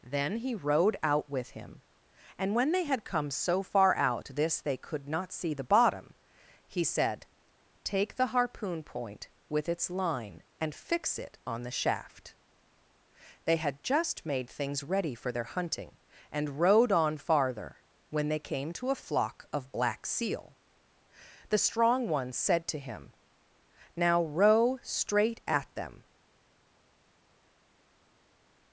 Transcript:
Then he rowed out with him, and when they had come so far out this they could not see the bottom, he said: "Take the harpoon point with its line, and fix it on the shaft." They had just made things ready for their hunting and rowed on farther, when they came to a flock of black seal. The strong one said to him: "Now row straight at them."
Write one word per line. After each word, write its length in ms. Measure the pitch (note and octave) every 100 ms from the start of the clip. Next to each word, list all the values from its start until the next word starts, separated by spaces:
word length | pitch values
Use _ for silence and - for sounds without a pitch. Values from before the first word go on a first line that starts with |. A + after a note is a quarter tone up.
Then 360 | A#2+ C#3+ C#3+ A3+
he 180 | B3+
rowed 420 | A3 C#3+ D3 G3 G#3
out 240 | D3+ D3 -
with 220 | C3+ A#2+
him, 320 | A2+ G#2+ C3+ _ _ _ _ - -
and 180 | F#3+ A3
when 160 | C#4
they 120 | F#4
had 200 | D4+ C4
come 260 | - E3+ D3
so 320 | - - F#3
far 340 | F#3+ G3 F#3+ -
out 340 | C#3 A#2 -
this 280 | C3 D#3+ -
they 160 | D3+ C3
could 300 | - D3 C#3
not 240 | D#3 F#3
see 220 | - E3
the 180 | C#3 B2+
bottom, 420 | G#3+ A#3+ F#2+ - - _ _ - - _
he 180 | F3+
said: 420 | E3 - B2+ G#2+ - _ _ _ _ _
"Take 320 | - G3 G#3 -
the 120 | B3
harpoon 540 | B3 A#3+ - G3 E3
point 480 | D#3 - A2+ G#2 - _ _
with 180 | D3+ D3
its 220 | E3+ -
line, 540 | F#3 F#3 C3 G#2+ - _ _
and 160 | D#3
fix 440 | - - E4+ - -
it 200 | E2 - -
on 180 | A#2
the 80 | A#2+
shaft." 640 | - C#3 G2+ - - - _ _ _ _ _ _ _ _ _ - -
They 140 | - E3
had 260 | C#3 C#3
just 400 | - C#4+ E4+ -
made 260 | D#3+ C3+ B2
things 320 | - C#3 C#3+
ready 320 | C#3+ F#3+ E3+
for 200 | A#2 B2+
their 100 | A#2+
hunting 540 | A#2 - F3 - F2+ - _ - -
and 260 | D3 D3 C#3
rowed 340 | F3 G#3+ A#3+
on 260 | F#3 D#3 D3+
farther, 640 | - D#3 C3 A#2 D#2 - _ _ _
when 220 | D3+ D3+
they 100 | D3+
came 320 | - C#3 D3
to 180 | E3+ B3+
a 60 | C4+
flock 520 | - C#3+ A2 - -
of 200 | D3 C3
black 340 | A2+ B2 G#2+ -
seal. 520 | - A3+ A#2+ - - _ _ _ _ _ - - - -
The 80 | G#3+
strong 500 | - A3 A#3 C4 A3+
one 240 | D3+ B2+
said 360 | - - E3+ -
to 100 | D3
him: 360 | C3+ F#2+ C#2 _ _ _ _ _ _ _ - -
"Now 260 | F3 E3+
row 540 | D#3+ D3+ G#3 A3 A#3+ C4
straight 600 | - - - G#3 A3 A3+ -
at 280 | C#3+ -
them." 320 | - D#2+ A1+ _ _ _ _ _ _ _ _ _ _ _ _ _ _ _ _ _ _ _ _ _ _ _ _ _ _ _